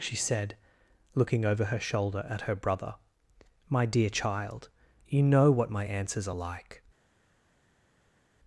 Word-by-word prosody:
she 115 - -4
said, 110 -1 -1 0.6
looking 125 -3 +2
over 105 +2 +2
her 115 +3 -2
shoulder 100 0 -2
at 105 -1 -6
her 110 - -2
brother. 95 -1 -3 0.7
'My 125 -3 +3
dear 115 -1 +2
child, 105 +1 -3 0.4
you 140 - +3
know 140 0 +8
what 120 -3 +2
my 100 -2 -4
answers 100 0 -4
are 90 -2 -5
like! 85 0 -10
105 Hz, 135 wpm, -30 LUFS, 100-120 Hz, 0.7 s, know